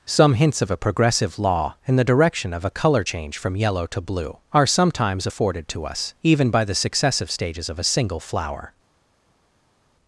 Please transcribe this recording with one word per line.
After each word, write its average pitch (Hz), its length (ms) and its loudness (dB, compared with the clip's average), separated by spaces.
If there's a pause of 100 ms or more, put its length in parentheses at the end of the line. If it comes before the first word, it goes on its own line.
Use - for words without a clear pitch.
Some 151 280 4
hints 143 300 2
of 98 80 -2
a 90 60 -2
progressive 113 600 0
law 90 380 0 (120)
in 131 80 2
the 127 80 4
direction 127 500 2
of 85 120 -6
a 95 60 0
color 143 320 2
change 78 360 -8
from 95 200 -4
yellow 98 300 0
to - 140 -6
blue 87 360 -6 (160)
are 143 140 6
sometimes 113 600 0
afforded 95 440 -2
to 80 160 -8
us - 360 -8
even 143 300 4
by 113 140 2
the 98 100 -4
successive - 560 -2
stages 85 360 -6
of 80 120 -8
a 87 40 -4
single 92 360 -2
flower. 76 540 -6 (1300)